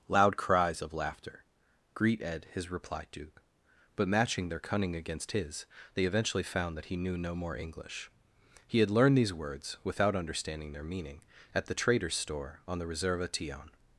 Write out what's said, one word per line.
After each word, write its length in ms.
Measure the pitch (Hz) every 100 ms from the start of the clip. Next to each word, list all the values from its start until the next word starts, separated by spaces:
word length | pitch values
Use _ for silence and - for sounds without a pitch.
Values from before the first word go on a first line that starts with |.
| -
Loud 280 | 98 101
cries 460 | 95 - 92 87 80
of 120 | 78
laughter 520 | 78 76 - - - _ _ _ _ _
greet 280 | - 110 113
ed 260 | 82 82 -
his 200 | 95 87
reply; 340 | 87 - 78 78
duke 320 | - 76 - _ _ _ _ _
but 120 | - 95
matching 420 | 104 123 - 87
their 100 | 82
cunning 360 | - 101 95
against 380 | 82 80 80 -
his, 340 | - 78 - - - -
they 120 | -
eventually 380 | 92 104 110 98
found 340 | 90 95 87 80
that 80 |
he 100 | -
knew 220 | 90 92 87
no 180 | 87
more 220 | 87 87 76
English. 520 | 80 80 - - - _ _ _ _ - _
He 120 | 117
had 100 | 104
learned 280 | 110 135 135
these 160 | 110
words, 440 | 80 76 69 - -
without 320 | 95 - 101
understanding 560 | 98 82 78 - 78 76
their 120 | 73
meaning, 400 | 80 92 76 73 _ - -
at 120 | -
the 100 | -
trader's 400 | 92 - 123 85
store 460 | - - 76 69 - -
on 120 | 87
the 60 |
reserva 420 | 85 80 92 87 87
tion. 360 | - 80 71 78 _ _